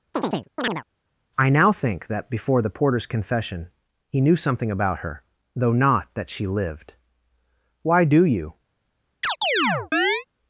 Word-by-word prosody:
I 135 +1 +4
now 155 +9 +6
think 120 - -4
that 105 +1 -7
before 120 +2 0
the 110 - -2
porter's 125 0 0
confession 105 -6 -4 0.4
he 135 - -1
knew 160 +6 +5
something 135 -9 -2
about 95 -4 -2
her - - -10 0.3
though 120 -2 +1
not 135 +3 +3
that - - -8
she 105 - -4
lived.' 95 -6 -5 0.9
'Why 170 +2 +4
do 155 +3 +6
you? 95 - -1
120 Hz, 120 wpm, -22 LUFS, 100-140 Hz, 0.9 s, now